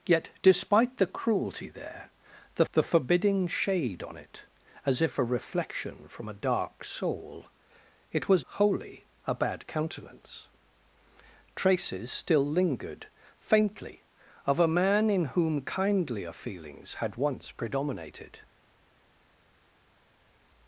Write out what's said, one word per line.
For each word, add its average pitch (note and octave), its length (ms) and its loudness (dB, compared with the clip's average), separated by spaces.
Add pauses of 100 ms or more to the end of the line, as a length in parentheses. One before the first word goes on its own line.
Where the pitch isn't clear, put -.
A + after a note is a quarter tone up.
Yet E3 260 2 (100)
despite G#3 560 6
the F3+ 100 4
cruelty D3 600 -2
there, - 420 -12 (440)
the E3 180 4
the D#3 100 4
forbidding F3+ 640 2
shade D3+ 560 -2
on E2 140 -10
it, - 280 -18 (400)
as C3 160 0
if D#3+ 180 0
a C3 60 2
reflection A#2 840 -4
from G#2+ 200 -10
a G#2+ 60 -8
dark G#2 500 -2
soul, E2 640 -6 (640)
it - 180 -2
was F3+ 180 4
wholly F3+ 640 0 (200)
a B2 80 0
bad G#2 320 -2
countenance. - 840 -8 (1080)
Traces B2+ 560 0
still C#3+ 340 2
lingered, D3 640 -2 (280)
faintly, - 680 0 (420)
of C#3+ 140 2
a E3 80 6
man G3 420 2
in F#3 160 2
whom D#3+ 360 0
kindlier D3+ 680 -2
feelings D#2 640 -10
had G#2 220 -4
once C3+ 360 -4
predominated. A2 880 -6 (2250)